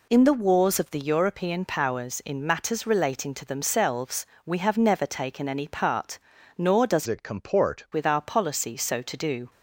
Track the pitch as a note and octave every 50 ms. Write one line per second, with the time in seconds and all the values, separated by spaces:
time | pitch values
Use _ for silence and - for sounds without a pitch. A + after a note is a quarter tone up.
0 | _ _ A#3 A#3+ B3+ C#4+ D4 B3 G3+ F#3+ F#3 F3+ F#3 G3 F#3 - E3+ _ - D3
1 | C#3 D3 D3 D#3+ F3+ G3+ - - F#3 F3 E3+ F3+ F#3 - - E3 C#3+ C3 B2+ B2
2 | B2 B2+ - - - - C#3+ C3+ C#3 D#3+ E3 D#3+ - - A#3 A3 - A3 A3 G3
3 | D#3+ C3+ C3 - - C#3+ C3+ - C#3+ - C3+ C#3 C#3+ - - A3+ G#3 D3+ B2 A#2+
4 | B2+ - - - - _ _ _ _ D#3 F3 F3+ F#3 G#3+ G3+ A3 A3+ A3 F#3+ -
5 | - - - - C3+ C3 - - C#3+ C#3 C3+ C#3 C#3+ D3 - - G3 D#3+ B2 A2
6 | - - - - _ _ _ - - - _ - F3 F3+ F#3+ A3 B3+ A#3 F3+ D#3
7 | - A#2 G#2+ - - - A2 G2 _ - - G3+ C#3+ E2+ C#2+ - - _ - D#3+
8 | C#3+ D#3 D3+ D3 - - - A#3 F#3+ D3+ C#3 - - A#2+ A#2 - - - C#3 A#2+
9 | B2 - - C#3 - D#3 C3+ A#2+ B2 A#2+ _ _